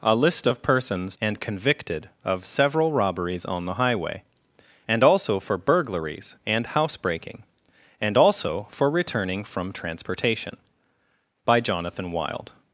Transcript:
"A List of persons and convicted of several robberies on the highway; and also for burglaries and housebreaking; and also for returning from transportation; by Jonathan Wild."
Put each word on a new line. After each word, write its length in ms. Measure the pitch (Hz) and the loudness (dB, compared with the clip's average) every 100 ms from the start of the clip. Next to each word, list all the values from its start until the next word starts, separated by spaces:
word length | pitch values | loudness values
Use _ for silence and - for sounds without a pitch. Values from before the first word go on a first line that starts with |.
"A 120 | 107 | 4
List 320 | 113 151 - - | 4 4 2 0
of 140 | - | 0
persons 540 | - 127 - 92 92 - | 2 2 2 -4 -4 -4
and 200 | 107 104 | -4 -2
convicted 680 | - 98 117 151 - 78 - _ | -6 -2 0 0 -2 -6 -6 _
of 220 | - 95 | -4 -4
several 480 | - - 139 156 160 | -4 0 2 2 0
robberies 520 | 143 98 90 87 90 | 2 0 0 -4 -4
on 200 | - 90 | -4 -4
the 100 | 87 | -4
highway; 480 | 90 123 110 78 98 _ _ _ _ _ _ - | -2 0 0 -4 -8 _ _ _ _ _ _ -2
and 160 | 113 | 6
also 360 | 135 190 - 98 | 6 6 2 -2
for 180 | - 95 | 0 -2
burglaries 800 | 110 175 135 87 78 76 - - | 2 2 2 -4 -4 -8 -14 -12
and 220 | - 110 120 | -4 -2 0
housebreaking; 800 | 151 156 - 92 82 - - - _ _ _ _ _ | 0 0 -2 -4 -4 -8 -16 -20 _ _ _ _ _
and 160 | 107 104 | 2 6
also 500 | 185 202 - 85 104 | 6 4 -4 -4 -8
for 200 | - 143 | 0 0
returning 520 | 165 170 117 92 95 | 2 -2 -2 -2 -4
from 300 | 104 - 90 | -4 -6 -6
transportation; 840 | - 85 82 - 92 120 113 - - _ _ _ _ _ _ _ _ | -6 -8 -8 -6 -2 0 -2 -6 -14 _ _ _ _ _ _ _ _
by 160 | - 120 | 2 2
Jonathan 500 | 117 87 85 - 92 | 2 -2 -4 -8 -6
Wild." 400 | 85 76 - - - _ | -4 -4 -6 -12 -20 _